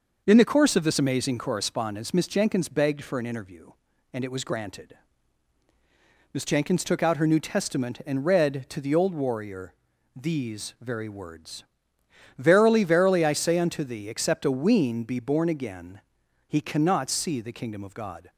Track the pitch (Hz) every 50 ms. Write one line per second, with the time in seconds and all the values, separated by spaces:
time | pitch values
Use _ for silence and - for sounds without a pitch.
0 | _ _ _ _ _ 190 208 240 214 - - 294 302 269 - 190 151 156 - -
1 | 143 135 131 127 110 139 127 113 - - 117 101 - - _ 127 113 107 101 104
2 | 117 - - 175 165 - - 196 214 220 - 196 151 - - 156 147 151 147 143
3 | - - 143 127 113 120 117 117 101 92 90 80 85 - _ _ _ _ _ _
4 | _ _ - 135 139 131 127 131 - - 127 113 107 98 - - 76 _ - _
5 | _ _ _ _ _ _ _ _ _ _ _ _ _ _ _ _ _ _ _ _
6 | _ _ _ _ _ _ - 143 - - 160 147 147 - 185 160 - - 180 156
7 | 170 160 165 143 165 156 156 160 - - - 202 - - - 143 127 120 120 -
8 | - 151 135 135 135 170 196 180 156 143 139 139 127 _ - 160 135 139 143 165
9 | 185 196 175 151 135 127 117 107 107 104 95 95 92 92 _ _ _ _ _ _
10 | _ _ _ 135 123 165 165 147 127 113 107 104 - - - _ 117 120 120 110
11 | 110 107 101 98 92 85 80 80 80 - - - - _ _ _ _ _ _ _
12 | _ _ _ - - - _ - 127 156 180 202 220 226 226 226 208 160 165 170
13 | 185 190 190 175 160 151 147 - - 170 170 175 175 170 - - 151 123 120 107
14 | 101 104 113 - - - 156 - - 147 131 127 143 202 254 214 147 120 117 117
15 | 117 113 127 123 113 131 143 156 165 170 165 143 131 110 92 90 85 87 95 104
16 | _ _ _ _ _ _ _ _ _ _ - 151 - - - 151 151 175 190 151
17 | 131 - - - - 190 151 120 101 120 117 - 127 113 107 101 101 98 - -
18 | 110 98 87 82 87 - _